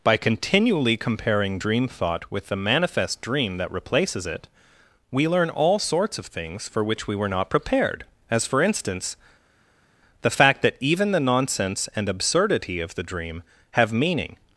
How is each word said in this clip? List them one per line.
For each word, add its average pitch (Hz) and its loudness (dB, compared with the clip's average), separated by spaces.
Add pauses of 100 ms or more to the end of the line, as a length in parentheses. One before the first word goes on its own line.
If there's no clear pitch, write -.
By 110 6
continually 139 2
comparing 104 0
dream 110 0
thought 85 -4
with 98 -6
the 104 -4
manifest 107 -2
dream 113 -2
that 85 -4
replaces 107 -2
it, 80 -8 (640)
we 143 0
learn 170 0
all 170 2
sorts 190 -2
of - -12
things 82 -10
for 110 0
which 110 -2
we 104 -2
were 101 0
not 95 -2
prepared, - 0 (240)
as 117 2
for 135 2
instance, 107 -2 (1040)
the 117 2
fact 139 4
that 117 2
even 170 0
the 185 2
nonsense 127 0
and 104 0
absurdity 104 0
of 82 -6
the 113 -6
dream 82 -8 (280)
have 113 4
meaning. 135 -2 (200)